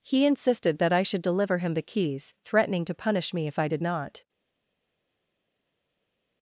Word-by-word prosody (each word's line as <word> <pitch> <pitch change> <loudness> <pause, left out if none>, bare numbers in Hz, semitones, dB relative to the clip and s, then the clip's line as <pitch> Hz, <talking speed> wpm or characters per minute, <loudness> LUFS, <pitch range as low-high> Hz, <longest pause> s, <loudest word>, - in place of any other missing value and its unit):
He 270 +1 +2
insisted 245 - +2
that 170 0 +3
I 180 +1 +4
should 195 -1 0
deliver 185 +1 +1
him 175 -2 -2
the 160 - -1
keys, 150 -6 -4
threatening 205 -5 +2
to 180 - -4
punish 185 -2 -1
me 165 -3 -2
if 150 +1 -8
I 155 -1 +1
did 155 +1 -3
not. 170 -4 -4
175 Hz, 155 wpm, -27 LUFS, 160-205 Hz, -, I